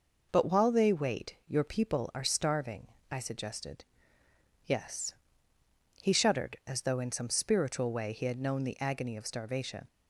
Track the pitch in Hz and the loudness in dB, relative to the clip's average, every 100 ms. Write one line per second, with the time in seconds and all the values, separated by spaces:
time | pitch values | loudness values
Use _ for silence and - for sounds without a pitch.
0 | _ _ _ 185 - 190 233 233 214 170 | _ _ _ 2 4 4 6 6 4 4
1 | 139 110 - - _ 147 147 - 220 143 | 0 -2 -8 -18 _ 0 0 0 0 0
2 | 117 - 127 - 160 151 127 101 123 - | -2 -4 -2 0 2 0 -2 -10 -14 -20
3 | _ 131 - 110 107 - - - - _ | _ -8 -6 -6 -6 -8 -12 -14 -18 _
4 | _ _ _ _ _ _ - 127 - - | _ _ _ _ _ _ -2 -2 -2 -8
5 | - - _ _ _ _ _ _ _ _ | -10 -10 _ _ _ _ _ _ _ _
6 | - 185 226 156 - - - 131 - 127 | 2 4 4 2 -2 -8 -8 -4 0 0
7 | 123 - 120 - - 214 139 - 120 117 | -2 -4 -2 -4 2 2 2 0 -2 -2
8 | 107 113 127 123 135 135 131 - 139 139 | -4 -2 -4 -2 -2 0 -2 -2 -4 -2
9 | 123 110 - 123 110 131 127 101 - _ | -4 -6 -8 -8 -4 -4 -4 -10 -14 _